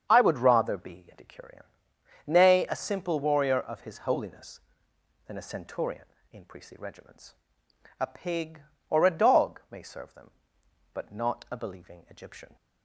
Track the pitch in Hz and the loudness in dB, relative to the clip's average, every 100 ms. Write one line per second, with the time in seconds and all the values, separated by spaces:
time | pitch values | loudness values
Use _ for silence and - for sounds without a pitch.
0 | _ 233 214 139 127 117 113 98 90 90 | _ 6 6 4 6 6 2 -6 -8 -18
1 | 85 - - - - - - _ _ _ | -20 -20 -20 -20 -20 -20 -20 _ _ _
2 | _ - - 170 185 185 165 143 - 196 | _ -18 0 6 6 6 0 -8 -6 -6
3 | 185 156 147 147 139 131 - 117 - 101 | -2 -2 0 0 2 0 -2 -12 -14 -10
4 | - 131 101 - - - _ _ _ _ | -4 -4 -4 -14 -20 -20 _ _ _ _
5 | _ _ - 101 - 98 87 - 143 82 | _ _ -14 -12 -10 -12 -10 -6 -6 -6
6 | - _ _ 107 87 - - - 101 - | -18 _ _ -20 -20 -20 -20 -14 -14 -14
7 | - - - _ _ _ _ _ - _ | -20 -20 -20 _ _ _ _ _ -20 _
8 | 135 - 180 170 160 156 _ _ _ 156 | -8 -8 -6 -6 -6 -12 _ _ _ 2
9 | 180 165 226 233 101 - _ 101 - - | 2 4 4 4 2 -6 _ -18 -14 -14
10 | 65 - 58 _ _ _ _ _ _ 85 | -16 -18 -20 _ _ _ _ _ _ -12
11 | - 104 120 - - 120 107 92 87 87 | -10 -6 -4 -4 -10 -10 -10 -12 -18 -20
12 | _ - 95 - - _ _ _ | _ -20 -18 -18 -20 _ _ _